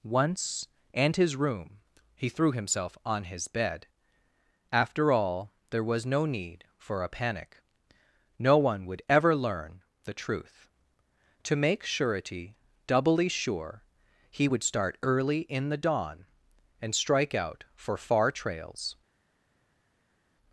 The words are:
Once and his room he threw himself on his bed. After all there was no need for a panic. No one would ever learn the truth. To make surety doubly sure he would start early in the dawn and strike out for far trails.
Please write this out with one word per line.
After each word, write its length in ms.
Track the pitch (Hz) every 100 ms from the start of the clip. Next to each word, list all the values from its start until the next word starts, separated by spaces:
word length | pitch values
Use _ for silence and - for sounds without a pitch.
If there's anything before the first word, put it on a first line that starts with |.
Once 640 | 110 123 147 185 - - - _ _
and 220 | - 147
his 200 | 165 175
room 420 | 135 147 104 85 101 _ _ _
he 140 | _ 123
threw 220 | - 160
himself 460 | 123 101 104 90 -
on 200 | 113 107
his 220 | 90 92 -
bed. 400 | 113 107 80 - _ _ _ _ _ _ _ _
After 400 | 120 120 - 151
all 400 | 120 98 90 104 _ _
there 120 | 113
was 220 | 110 117
no 200 | 123 139
need 400 | 156 117 87 87 - _
for 260 | - 98
a 60 | 90
panic. 540 | - 120 98 - - _ _ _ _ _ _ _ -
No 180 | 127 147
one 280 | 135 104
would 180 | 90 92 -
ever 260 | 143 165
learn 460 | 151 123 87 78 90 _ _
the 80 | -
truth. 540 | - - 98 - _ _ _ _ _ _ _ _ _
To 100 | -
make 300 | 147 143 196
surety 720 | - - 127 98 - 92 90 - _ _ -
doubly 420 | 127 143 165 180
sure 540 | - - 90 78 - _ _ _ _ _
he 160 | -
would 200 | 143 120
start 340 | - 113 95 -
early 380 | 135 131 135 151
in 260 | - 135 139
the 100 | 147
dawn 480 | 160 139 78 82 98 _ _ _ _ _
and 120 | 110
strike 400 | - - 139 147
out 300 | 110 82 - - _
for 200 | - 98
far 360 | - 113 117
trails. 640 | - 110 82 80 - - - _ _ _ _ _ _ _ _ _ _ _ _ _ _ _